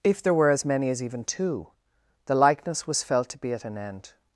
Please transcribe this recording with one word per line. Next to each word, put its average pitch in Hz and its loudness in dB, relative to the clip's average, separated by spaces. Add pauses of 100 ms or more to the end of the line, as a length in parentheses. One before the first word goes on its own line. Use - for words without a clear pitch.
If 196 0
there 180 2
were 156 6
as 143 2
many 139 0
as 127 -2
even 120 -8
two 156 -4 (580)
the 135 0
likeness 147 2
was 151 -4
felt 123 0
to - -14
be 123 -6
at 113 -8
an 107 -8
end. 101 -12 (200)